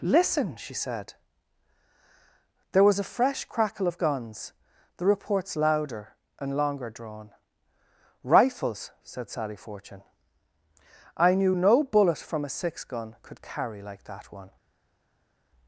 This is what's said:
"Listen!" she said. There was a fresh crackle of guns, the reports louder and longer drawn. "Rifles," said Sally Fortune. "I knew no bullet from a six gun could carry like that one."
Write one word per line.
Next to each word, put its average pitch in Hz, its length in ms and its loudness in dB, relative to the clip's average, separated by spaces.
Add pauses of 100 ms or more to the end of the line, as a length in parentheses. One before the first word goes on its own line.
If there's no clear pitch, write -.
"Listen!" 220 540 2
she - 180 -12
said. 117 400 -6 (1600)
There 196 120 6
was 202 140 6
a 196 160 -6
fresh 269 320 -2
crackle 208 420 -2
of 170 140 -2
guns, 131 560 -4 (440)
the 180 100 0
reports 196 500 0
louder 151 600 0 (200)
and 139 180 -4
longer 143 360 -2
drawn. 107 420 -12 (920)
"Rifles," 151 680 2 (120)
said - 280 -10
Sally 107 260 -6
Fortune. 101 460 -12 (1120)
"I 180 160 6
knew 190 220 2
no 208 320 4
bullet 202 340 4
from 147 260 -4
a 139 40 -6
six - 340 -6
gun 113 400 -8
could - 180 -16
carry 110 420 -6
like 101 200 -12
that 95 300 -14
one." 98 180 -14 (1160)